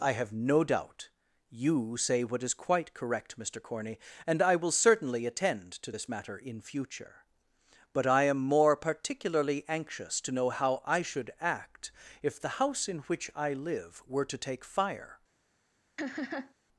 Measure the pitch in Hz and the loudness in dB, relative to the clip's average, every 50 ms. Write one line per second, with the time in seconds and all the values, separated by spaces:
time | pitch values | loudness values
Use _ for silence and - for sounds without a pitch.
0 | - 139 120 113 123 101 110 110 117 131 147 156 165 147 131 98 82 - - - | 2 0 0 0 -2 -4 -4 -2 2 4 4 4 4 4 2 0 0 -6 -14 -18
1 | - - _ _ _ _ _ _ _ _ 117 113 127 151 165 135 113 110 120 120 | -18 -20 _ _ _ _ _ _ _ _ -10 -2 2 2 2 2 2 0 -2 -2
2 | - - 127 123 123 107 120 120 123 123 - - - - 180 175 156 - _ - | 0 2 2 2 2 0 -2 -2 -2 -2 -4 -4 0 2 2 2 2 -4 _ -8
3 | 131 120 120 107 - - - - 110 - - 113 - - 120 110 107 110 110 - | -2 -2 -2 -2 -4 -10 -14 -8 -8 -8 -8 -10 -10 -8 -8 -6 -6 -6 -8 -10
4 | - - - - - - 165 160 185 185 180 170 170 175 - - - 226 226 220 | -14 -20 -20 -8 0 0 2 4 6 4 4 4 4 0 2 6 6 6 6 6
5 | 156 131 120 117 117 120 - - 185 185 135 101 87 90 - - - - 107 107 | 4 -2 -2 -2 -2 -4 -2 0 0 0 0 -2 -8 -14 -14 -12 -10 -10 -8 -8
6 | - - 113 104 92 - 101 95 117 131 113 110 101 - - 143 131 _ - - | -8 -6 -8 -8 -6 -10 -12 -10 -10 -10 -12 -12 -12 -6 -4 -4 -4 _ -8 -16
7 | - - - - _ _ _ _ _ _ _ _ _ _ _ _ _ _ _ 135 | -16 -16 -20 -20 _ _ _ _ _ _ _ _ _ _ _ _ _ _ _ 2
8 | 131 131 127 135 143 143 139 135 131 135 143 151 151 151 147 - - 160 156 - | 4 6 6 6 6 6 4 2 2 4 6 8 8 8 6 4 0 -4 -2 -2
9 | - - 277 _ - 185 165 156 143 143 143 143 - - 160 160 156 - - - | -6 -8 -8 _ -4 0 2 2 2 2 -2 -4 -4 -4 -4 -4 -4 -8 -10 -12
10 | 95 82 - - - - 127 127 127 123 120 - 143 131 131 131 - 143 156 180 | -10 -6 -8 -6 -4 -2 -2 0 0 0 0 2 2 0 0 0 0 -2 0 0
11 | 170 - - 143 117 104 - _ 160 175 147 104 - _ _ - - - _ - | 0 -4 -6 -8 -8 -8 -10 _ -2 -2 -2 -4 -8 _ _ -16 -16 -16 _ -18
12 | - - - - - 147 - - - 147 - - 262 285 269 - - - 180 151 | -20 -20 -16 -4 -4 -4 -4 -4 -8 -8 -2 0 0 0 0 -4 -6 -4 -6 -8
13 | 135 - 175 - - - _ 151 147 147 143 135 143 170 160 107 85 85 - - | -4 -4 -4 -4 -4 -12 _ -4 -4 -4 -4 -4 -4 -4 -4 -4 -6 -10 -18 -20
14 | - - 127 139 139 - - 127 - 139 131 - - - - - 190 196 139 - | -14 -4 -2 -2 -2 -2 -4 -8 -6 -6 -8 -8 -10 -4 -2 0 0 0 -2 -8
15 | - 60 - _ _ _ _ _ _ _ _ _ _ _ _ _ _ _ _ - | -12 -16 -20 _ _ _ _ _ _ _ _ _ _ _ _ _ _ _ _ -8
16 | 320 254 - 320 269 - 339 311 262 - _ _ _ _ _ | -8 -6 -6 -8 -8 -6 -8 -10 -10 -12 _ _ _ _ _